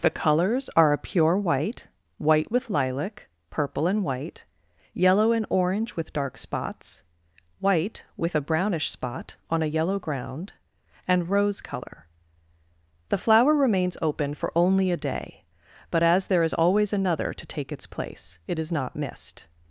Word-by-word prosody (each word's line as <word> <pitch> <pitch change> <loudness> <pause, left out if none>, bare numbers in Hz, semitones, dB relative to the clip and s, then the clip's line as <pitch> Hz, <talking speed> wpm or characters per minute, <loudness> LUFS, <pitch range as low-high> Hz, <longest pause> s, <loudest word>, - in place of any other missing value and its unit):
The - - +5
colours 185 - +1
are 160 -3 +7
a - - +1
pure 165 +2 +2
white, 175 - -1 0.3
white 155 +3 +2
with 245 -1 0
lilac, 145 - -2 0.2
purple 150 +1 -1
and 200 +4 +1
white, 135 +1 -5 0.5
yellow 190 +5 +5
and 225 -1 +1
orange 190 +5 0
with 165 -1 -5
dark 140 -3 -3
spots, - - -5 0.6
white 195 +1 +1
with 170 0 -2
a 155 - +3
brownish 160 +2 0
spot 125 0 -6 0.2
on 165 0 +2
a 155 - 0
yellow 160 +6 0
ground, 150 +2 -6 0.5
and 180 -1 +2
rose 200 0 +2
colour. 85 - -10 1.0
The - - +1
flower 230 +8 +6
remains 195 - +2
open 145 -2 -1
for - - -4
only 185 +2 +4
a 175 - +1
day, 140 -8 -6 0.5
but 165 - +2
as 175 +3 +4
there 180 -3 +3
is 165 -1 +1
always 195 +5 +3
another 190 -5 0
to - - -11
take - - -6
its - - -4
place 85 +1 -8
it - - -2
is 160 +1 -3
not 140 -6 -2
missed. 145 -3 -7
170 Hz, 160 wpm, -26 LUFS, 155-195 Hz, 1.0 s, are